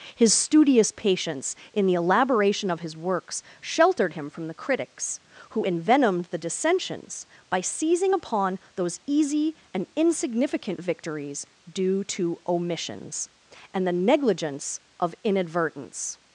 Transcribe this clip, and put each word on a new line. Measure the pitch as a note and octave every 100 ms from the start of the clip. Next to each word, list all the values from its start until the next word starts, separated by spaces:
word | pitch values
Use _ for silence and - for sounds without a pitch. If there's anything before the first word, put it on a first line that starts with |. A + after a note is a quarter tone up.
| -
His | - A3+
studious | - - D4+ C#4+ B3 G3+
patience | - G#3 F3+ - C3+ - - -
in | G#3
the | F#3+
elaboration | F3+ F3 G3+ B3+ A#3 G3+ G#3 G3+
of | E3
his | E3+ D#3
works | F3 F3+ - - - -
sheltered | - - E4+ F4 F#3
him | D#3 D3
from | - D#3+
the |
critics, | D#3+ - C4 B2+ - - - _ - -
who | A3+
envenomed | G3 E3+ E3 C4+ A#3+ F3 F3
the | E3+
dissensions | E3+ - D#4 F4+ - A#2 - - - - _
by | F#3
seizing | F#3 - D#4+ E4+ F#4+
upon | F#4+ - G#3+ F#3+ F#3+ - -
those | F3 - -
easy | C#4+ D4 D4+ D#4 D#4 _
and | - F3 -
insignificant | E4 D#4+ D4 A3+ C#4+ - - E3+
victories | F3+ D#3+ E3+ D3+ C#3+ C#3+ - _ -
due | F3+ F#3 G3 G3
to | - E3+ E3 -
omissions, | F3 F3 E3 - G2+ - - - _ _ - -
and | G3 F#3
the |
negligence | F3 F#3+ D4+ C4 F3 D#3 C#3+ - - _ _
of | F3 -
inadvertence. | A3+ G3 E3+ E3+ D#3 D3+ A2+ - - - _